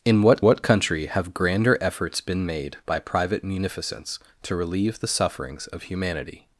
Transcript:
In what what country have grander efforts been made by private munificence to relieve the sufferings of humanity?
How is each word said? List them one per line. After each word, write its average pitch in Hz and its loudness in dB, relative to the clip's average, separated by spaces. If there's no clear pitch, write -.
In 107 6
what 117 8
what 107 6
country 85 2
have 87 -4
grander 98 2
efforts 90 -4
been 90 -2
made 76 -6
by 80 -2
private 92 -2
munificence - -6
to - -4
relieve 90 -2
the - -4
sufferings 76 -4
of - -12
humanity? 87 -6